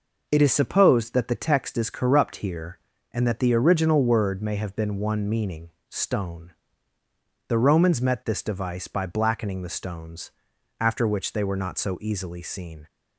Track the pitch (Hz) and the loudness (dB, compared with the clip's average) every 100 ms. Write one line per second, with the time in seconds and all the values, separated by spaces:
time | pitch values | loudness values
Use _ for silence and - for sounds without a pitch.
0 | _ _ _ 147 143 - 135 196 190 123 | _ _ _ 2 4 4 2 6 6 6
1 | 110 127 - 120 - 139 - - 110 - | 2 -2 0 -4 0 0 0 -4 -4 -2
2 | 127 143 - - 98 85 82 - _ _ | 2 4 2 -4 -6 -6 -8 -12 _ _
3 | _ 117 120 117 123 117 143 165 160 151 | _ -2 0 2 2 4 4 4 4 4
4 | 123 113 101 95 107 104 104 107 104 98 | 4 2 2 -2 -4 -2 -4 -2 -2 -2
5 | 107 107 101 113 104 80 85 _ _ - | -2 -2 0 -2 -2 -6 -12 _ _ -10
6 | - 113 90 85 85 _ _ _ _ _ | -4 -4 -4 -8 -16 _ _ _ _ _
7 | _ _ _ _ _ 117 127 160 180 131 | _ _ _ _ _ 2 4 6 4 2
8 | 127 123 - 101 - 95 92 90 - 101 | 0 -2 -2 -4 -4 -4 -6 -6 -8 -6
9 | 95 107 110 113 104 95 87 - 92 85 | -4 0 0 -2 -6 -6 -8 -8 -8 -10
10 | 82 82 - _ _ _ _ _ 113 - | -10 -14 -16 _ _ _ _ _ -2 0
11 | 113 104 - 110 101 98 92 - 101 92 | 0 0 -2 -4 -2 -2 -4 -4 -6 -6
12 | 107 98 92 87 - - 87 78 76 _ | -6 -6 -6 -10 -10 -10 -10 -12 -18 _
13 | _ | _